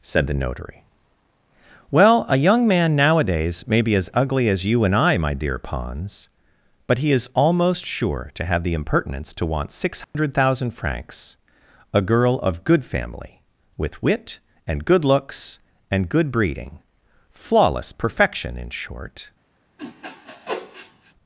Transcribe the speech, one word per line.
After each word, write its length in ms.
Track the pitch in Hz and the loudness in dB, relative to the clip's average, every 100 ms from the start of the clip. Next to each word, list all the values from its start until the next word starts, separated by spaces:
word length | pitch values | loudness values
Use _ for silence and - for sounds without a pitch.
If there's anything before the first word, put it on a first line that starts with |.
said 260 | - 82 69 | 0 0 2
the 60 | |
notary, 500 | 69 65 60 - - _ _ _ _ _ _ _ _ _ - _ | 0 -2 -6 -12 -18 _ _ _ _ _ _ _ _ _ -20 _
"well 340 | 139 208 233 - | 6 6 6 4
a 100 | 127 | 2
young 300 | 160 233 233 | 4 4 4
man 280 | 180 165 | 4 4
nowadays 720 | 147 143 165 104 82 80 87 - | 4 4 4 2 2 0 -2 0
may 140 | 110 | 2
be 120 | 113 | 4
as 140 | 101 92 | 2 2
ugly 360 | 120 135 135 117 | 0 0 0 2
as 160 | 98 | 0
you 180 | 95 120 | 2 2
and 120 | 101 | 4
I, 220 | 101 165 120 | 2 2 2
my 180 | 76 | 0
dear 240 | 69 73 62 | -2 -4 -4
Pons, 680 | - 65 60 65 98 - - _ _ _ _ _ - | -6 -8 -6 -8 -6 -8 -10 _ _ _ _ _ -2
but 100 | 123 | 0
he 140 | 147 | 2
is 180 | 131 - | 0 0
almost 500 | - 151 175 175 180 | 2 2 4 2 0
sure 460 | - - 104 67 67 | -6 -4 -2 -2 -6
to 120 | - | -8
have 180 | 82 87 | -2 0
the 100 | 85 | 0
impertinence 580 | 82 73 156 - 67 - | -2 0 -2 -2 -8 -8
to 120 | - | -4
want 260 | 82 78 71 | -2 -2 -4
six 300 | - 180 - | -4 -4 -4
hundred 320 | - 147 151 | -8 -6 -2
thousand 380 | 135 131 127 123 | 0 0 0 -4
francs, 640 | - 76 60 - - - - _ _ _ _ _ | -4 -6 -6 -8 -10 -10 -14 _ _ _ _ _
a 80 | 107 | -2
girl 380 | 95 117 123 127 | 2 2 2 2
of 240 | 95 87 | -2 -2
good 200 | - 165 | 2 2
family, 580 | 127 - 60 57 - _ _ _ _ - | 2 -6 -6 -12 -16 _ _ _ _ -6
with 240 | 80 - | -6 -2
wit 380 | 143 220 - - _ _ | -2 -2 -4 -14 _ _
and 200 | - 73 | -6 -4
good 200 | - 180 | 2 4
looks 540 | 139 135 - - - - _ _ _ | 4 2 0 -4 -4 -6 _ _ _
and 180 | 95 87 | -2 2
good 240 | 151 156 | 0 2
breeding 460 | 120 95 64 62 71 _ _ _ _ _ | 0 0 -2 -12 -18 _ _ _ _ _
flawless 580 | - - 226 135 64 - | -20 0 2 4 0 -6
perfection 680 | - 117 - 202 - 65 60 | -4 -6 0 0 0 -8 -8
in 120 | 58 | -10
short." 600 | - - 60 - - - _ _ _ _ _ 285 - - - - - - - - - - _ _ _ | -12 -12 -12 -14 -16 -20 _ _ _ _ _ -16 -14 -18 -18 -20 -18 -8 -8 -8 -20 -20 _ _ _